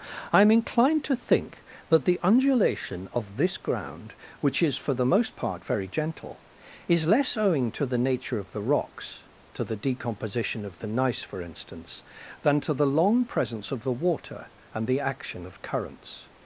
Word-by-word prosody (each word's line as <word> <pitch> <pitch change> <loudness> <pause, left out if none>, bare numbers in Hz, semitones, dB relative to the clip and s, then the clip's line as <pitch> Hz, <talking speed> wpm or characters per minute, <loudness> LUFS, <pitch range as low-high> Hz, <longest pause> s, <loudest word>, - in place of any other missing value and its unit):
I - - +9
am 210 - +8
inclined 240 +7 +4
to 275 - +1
think 245 - -1 0.3
that 160 -1 +5
the 180 -1 +3
undulation 215 - +3
of 105 -5 -5
this 180 - +1
ground, - - -6 0.2
which 145 +4 +1
is 150 -4 +2
for 140 - -2
the 125 0 +1
most 195 - +2
part 90 -1 -4
very 95 0 -2
gentle, 155 - -5 0.4
is 170 -2 +3
less 240 - +3
owing 160 - +2
to 145 - -1
the 125 -2 -1
nature 130 -2 -1
of 95 -2 -10
the 105 - -5
rocks, 145 +6 -3 0.3
(to - - -3
the 110 - -4
decomposition 115 -3 -3
of 95 -4 -11
the 110 - -6
gneiss 125 +3 0
for - - -8
instance), 85 -3 -11 0.4
than 145 0 +4
to 155 - -1
the 145 0 +2
long 195 - +4
presence 115 - -3
of 130 -5 -4
the 130 -1 0
water 170 +6 -3 0.2
and 110 0 -3
the 130 +2 +2
action 135 -10 -5
of 90 - -15
currents. - - -7
135 Hz, 180 wpm, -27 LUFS, 110-180 Hz, 0.4 s, I